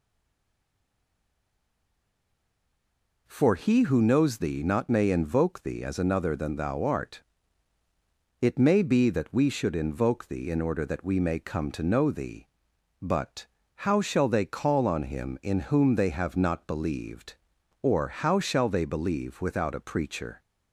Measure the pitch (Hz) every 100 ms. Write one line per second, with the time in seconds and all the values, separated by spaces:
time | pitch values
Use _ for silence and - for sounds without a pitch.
0 | _ _ _ _ _ _ _ _ _ _
1 | _ _ _ _ _ _ _ _ _ _
2 | _ _ _ _ _ _ _ _ _ _
3 | _ _ _ - 135 95 - 233 208 131
4 | 110 139 160 113 80 69 80 101 - 113
5 | 104 87 76 123 180 - - 58 65 69
6 | 90 95 82 71 76 71 73 69 120 120
7 | - - _ _ _ _ _ _ _ _
8 | _ _ _ _ 123 - 135 196 160 123
9 | 123 82 76 113 143 - 104 82 78 73
10 | 117 120 - 64 69 82 82 80 73 82
11 | 92 95 85 80 - 87 73 - 85 117
12 | 151 73 64 55 _ _ _ _ _ _
13 | 90 85 67 - - _ _ - 202 208
14 | - 175 135 110 95 - 147 143 117 80
15 | 67 67 65 65 98 95 - 143 139 107
16 | 95 76 87 92 92 82 - 78 80 67
17 | 55 57 - - _ _ _ _ 143 90
18 | 69 - 151 196 - 143 120 90 78 78
19 | 90 76 64 - 90 - 80 69 - -
20 | 76 - 58 - _ _ _